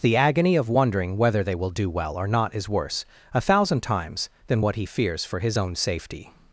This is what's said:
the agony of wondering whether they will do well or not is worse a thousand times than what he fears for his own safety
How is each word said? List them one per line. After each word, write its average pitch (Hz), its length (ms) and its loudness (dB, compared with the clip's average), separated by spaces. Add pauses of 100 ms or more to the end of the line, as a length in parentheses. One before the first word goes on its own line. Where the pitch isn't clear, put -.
the 113 160 4
agony 151 380 4
of 135 120 0
wondering 104 480 2
whether 107 280 2
they 95 100 -2
will 90 160 -2
do 95 180 -2
well 82 300 -4
or 92 100 -4
not 110 280 0
is 101 120 -6
worse 98 380 -4 (300)
a 120 60 2
thousand 196 420 2
times 82 480 -4 (160)
than 113 160 2
what 104 140 2
he 104 100 -4
fears 90 400 -2
for 92 140 -6
his 107 180 0
own 92 180 -2
safety - 560 -6 (220)